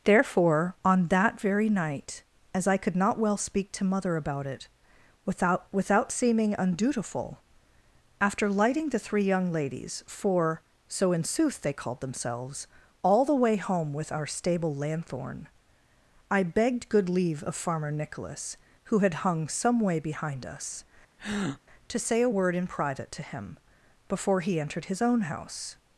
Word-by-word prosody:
Therefore, 180 - +5
on 185 -2 +5
that 210 +6 +4
very 205 +1 +2
night, 165 -9 -2 0.3
as 185 +1 0
I 195 0 +5
could 205 0 -3
not 195 +4 +3
well 210 -2 +2
speak 200 0 -2
to 205 - -4
mother 190 -2 0
about 140 -2 -4
it, 135 - -9 0.6
without 180 -1 +1
without 200 +5 +3
seeming 225 -4 +3
undutiful, 185 - -1 0.8
after 205 +1 +2
lighting 240 +10 +2
the 235 -5 0
three 210 0 0
young 185 -2 +2
ladies 140 -6 -4
for 170 -5 0 0.3
so 185 -2 +2
in 165 -2 0
sooth 305 - +1
they 145 - -1
called 120 -3 -8
themselves 130 0 -6 0.4
all 205 +9 +6
the 300 -1 +4
way 230 -4 +4
home 170 -6 -2
with 155 +1 -6
our 150 -1 -3
stable 170 0 -1
lanthorn, 155 +4 -6 0.8
I 195 -1 +5
begged 230 +8 +1
good 205 -4 +4
leave 175 -4 0
of 180 - -5
Farmer 160 -4 -2
Nicholas 150 0 -7 0.3
(who 220 -3 +3
had 190 -3 +2
hung 160 -5 0
some 240 -1 +2
way 175 -6 +2
behind 155 -4 -6
us) - - -8 1.0
to 240 - -3
say 230 +1 +2
a 250 - +4
word 185 -6 +2
in 180 0 -1
private 140 -5 -4
to - - -8
him, - - -11 0.5
before 195 0 +1
he 180 -3 0
entered 150 +2 -5
his 190 +1 -4
own 240 0 +4
house. 165 -5 -7
185 Hz, 155 wpm, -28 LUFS, 160-210 Hz, 1.0 s, all